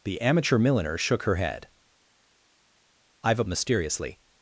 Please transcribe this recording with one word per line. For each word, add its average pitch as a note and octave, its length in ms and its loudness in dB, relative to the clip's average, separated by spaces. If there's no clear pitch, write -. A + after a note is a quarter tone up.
The F#2 180 -4
amateur C3+ 360 2
milliner A2 400 2
shook - 260 -2
her G2 120 2
head. F2+ 320 -4
"I've A2+ 160 2
a A#2 60 0
mysteriously. E2+ 720 -2